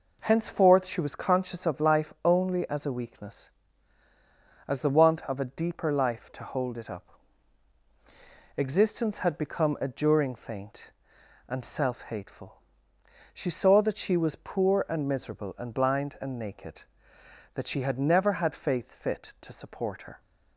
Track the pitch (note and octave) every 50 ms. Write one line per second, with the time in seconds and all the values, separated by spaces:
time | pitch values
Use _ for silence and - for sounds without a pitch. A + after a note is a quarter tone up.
0 | _ _ _ _ - - A3 A3+ A3 - - - G3 F#3 F3+ F#3 F#3 - - -
1 | D3 C#3+ - - - - F3+ F#3 F#3+ - - - - F3 C#3+ - D#3 D#3 D#3 D#3
2 | D3+ - - _ - F3 F3 F3+ F#3 F#3 F3+ F3+ E3+ - - D3 - D3 B2+ B2
3 | A#2+ - - - G#2 G2+ - - - - _ _ _ _ _ _ _ _ _ _
4 | _ _ _ _ _ _ _ _ _ _ _ _ - - C#3 C3 - C#3+ C#3 D3+
5 | D#3+ D#3+ D#3+ - - - C3+ C3 C#3 B2+ _ - E3 F3 - - - D#3 D3 C#3
6 | C3+ B2 A#2 - - - - - A#2 - - C3 B2+ B2+ A#2 A#2+ A2 - G2 D#2+
7 | _ _ _ _ _ _ _ _ _ _ _ _ _ _ _ _ _ _ _ _
8 | _ - - - - - - - - _ _ - C#3+ C3 C#3 F3+ G#3+ A3 - -
9 | A#3 G#3+ G3+ - - F3+ D3+ - D#3 - - - D#3+ D3+ D3 - C3+ C3+ - -
10 | D3+ D3+ D3+ D#3 C#3+ C3 B2 - - - A2+ G2 G2+ A2 - - - - _ _
11 | _ _ _ - - - - _ _ - C3 C3 A#2+ - - - D3 B2+ A#2+ -
12 | - - A#2 G#2 G2 - - - G2 F#2+ - _ _ _ _ _ _ _ _ _
13 | _ _ - - - - _ - - F3 D#3 - - F#3+ G3 G#3 G3+ G#3+ G3 -
14 | - - F#3 E3+ E3 D#3 - - _ - - G3 F#3+ F#3+ G3 G3 - - E3 D#3+
15 | C#3+ C#3 C#3 B2+ - - G#2 - G#2 F#2+ - - A#2+ B2 A2 C3 C3 C3 C3+ C#3
16 | C#3+ C#3+ - - - C3+ C3 A#2+ A2+ G2+ F#2+ - - D#2+ - - - _ _ _
17 | _ _ - - - - - - - _ _ - - - - C#3+ B2+ C#3 C3 B2+
18 | C#3 D3+ E3 F#3 F#3 G#3 F#3 E3+ F3 D#3 - - - D#3 C3 B2 - - - -
19 | - C3+ - - - - - _ - - A#2+ - - - - - A#2+ G#2+ F#2+ -
20 | - - - - _ _ _ _ _ _ _